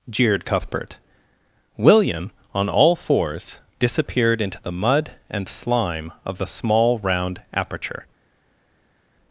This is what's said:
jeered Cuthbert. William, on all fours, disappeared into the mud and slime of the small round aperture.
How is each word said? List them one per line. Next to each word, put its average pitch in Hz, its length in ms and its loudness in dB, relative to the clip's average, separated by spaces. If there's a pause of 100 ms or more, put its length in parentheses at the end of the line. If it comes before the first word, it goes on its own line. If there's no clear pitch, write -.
jeered 107 360 2
Cuthbert. - 520 -4 (800)
William, 110 540 4 (220)
on 98 160 0
all 147 260 4
fours, 85 640 -2 (180)
disappeared 117 640 0
into 95 200 -4
the 92 100 -6
mud 120 400 0 (180)
and 101 180 -4
slime 87 640 -2 (140)
of 95 120 -6
the 92 100 -4
small 113 520 0
round 92 420 -2 (120)
aperture. - 520 -6 (1300)